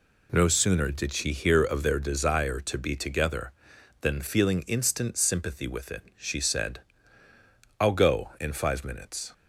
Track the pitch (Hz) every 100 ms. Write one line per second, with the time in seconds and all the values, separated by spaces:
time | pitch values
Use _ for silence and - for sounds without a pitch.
0 | _ _ _ 85 87 - 104 87 69 71
1 | - - 78 69 - 82 - 71 73 71
2 | 71 69 78 78 71 65 - 67 71 69
3 | - 71 80 69 - _ - - - _
4 | - 71 - 110 98 92 - 117 127 -
5 | 120 - - 87 82 - 64 62 - -
6 | - _ - 76 - 65 53 64 _ _
7 | _ - - - _ _ _ _ 107 95
8 | 90 58 - - 73 73 76 65 67 58
9 | 50 - - -